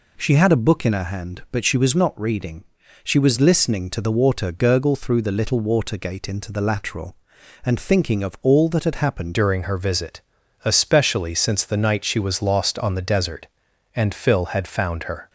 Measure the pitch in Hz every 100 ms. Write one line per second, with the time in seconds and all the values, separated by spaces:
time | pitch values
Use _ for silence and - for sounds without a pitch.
0 | _ - - 143 190 143 113 160 120 101
1 | 90 95 87 90 - 123 - 127 131 151
2 | 180 - 110 107 85 82 - _ _ -
3 | - 147 139 123 147 180 - 101 90 -
4 | 107 110 135 - 95 85 120 131 143 -
5 | - 117 107 98 110 123 107 113 - 101
6 | 90 95 - 101 - 101 101 101 - 85
7 | 82 - _ _ - - 123 120 - 190
8 | - 101 98 - 135 143 165 160 165 -
9 | 143 - 85 87 104 95 87 95 95 87
10 | 82 - _ _ _ _ 113 - - 156
11 | - 107 85 85 - 104 - 104 107 107
12 | - 110 98 95 101 98 - - 107 92
13 | 90 101 90 78 - _ _ _ _ -
14 | 104 - - 101 87 101 90 - 92 82
15 | - 82 -